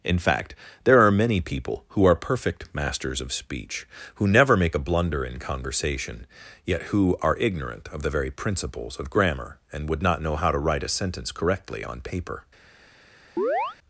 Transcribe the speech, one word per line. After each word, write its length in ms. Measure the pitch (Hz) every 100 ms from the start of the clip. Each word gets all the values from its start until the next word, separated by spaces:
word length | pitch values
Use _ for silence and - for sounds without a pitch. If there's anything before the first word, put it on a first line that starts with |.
In 160 | - 87
fact, 360 | 90 62 - - - -
there 160 | 117 131
are 60 | 104
many 300 | 101 117 101
people 420 | - 67 - 55 _
who 160 | -
are 100 | 92
perfect 580 | 85 - 127 95 - -
masters 480 | 78 71 - 67 65
of 100 | 64
speech, 560 | - - 67 50 - - - -
who 120 | - 101
never 300 | 110 135 107
make 180 | 85
a 60 | 78
blunder 460 | 69 85 87 73
in 140 | 64 62
conversation, 880 | - 67 62 - 76 67 - 58 57 - - -
yet 180 | - -
who 340 | - 104 92 -
are 140 | 78 82
ignorant 520 | 113 87 62 52 -
of 120 | 76
the 80 | 73
very 220 | 71 67
principles 680 | - 107 95 65 62 58 -
of 120 | -
grammar 500 | 110 95 65 - - _
and 160 | 73 76
would 120 | 76
not 200 | 90 82
know 160 | 80 73
how 140 | 78
to 80 | 71
write 240 | 76 73
a 60 | 65
sentence 420 | - 95 - -
correctly 520 | - 82 95 - 55
on 160 | 53 62
paper. 460 | - 90 - 50 _ _ - - - - _ - - - 440 679 988 -